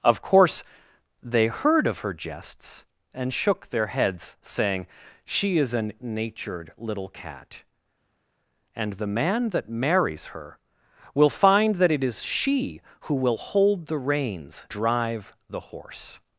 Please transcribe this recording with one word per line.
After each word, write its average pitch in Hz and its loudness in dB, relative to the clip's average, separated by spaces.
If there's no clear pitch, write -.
Of 117 6
course - 6
they 113 2
heard 294 2
of 113 0
her 101 -4
jests, - -12
and 127 -4
shook - 0
their 113 0
heads 98 -2
saying: 98 -2
'She 190 0
is 123 0
an 107 -2
natured 110 -6
little 101 -6
cat, - -14
and 107 -4
the 104 -4
man 180 -2
that 143 -4
marries 117 0
her 76 -14
will 147 6
find 202 4
that 175 4
it 139 0
is 127 -2
she - -2
who - -2
will 127 2
hold 202 2
the 160 -4
reins 123 -4
drive 117 -2
the 98 -8
horse. - -14